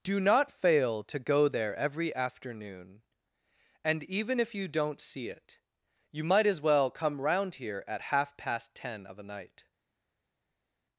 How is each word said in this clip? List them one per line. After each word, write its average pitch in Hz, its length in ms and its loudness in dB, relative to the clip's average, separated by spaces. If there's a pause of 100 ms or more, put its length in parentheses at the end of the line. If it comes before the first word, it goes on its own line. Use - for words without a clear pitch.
Do 202 160 2
not 226 300 4
fail 127 540 4
to - 160 -6
go 143 280 4
there 113 280 0
every 147 400 -2
afternoon; 107 880 -8 (800)
and 160 220 -2
even 214 360 -2
if 226 140 -2
you 196 120 -4
don't 151 320 -2
see 123 300 -8
it, - 320 -12 (500)
you 151 140 -6
might 196 220 4
as 180 160 2
well 143 280 4
come 147 300 -2
round 180 360 -2
here 104 300 -6
at 107 220 -8
half 143 300 0
past - 360 -6
ten 110 320 -10
of 98 120 -16
a 101 60 -14
night. 101 420 -12 (1300)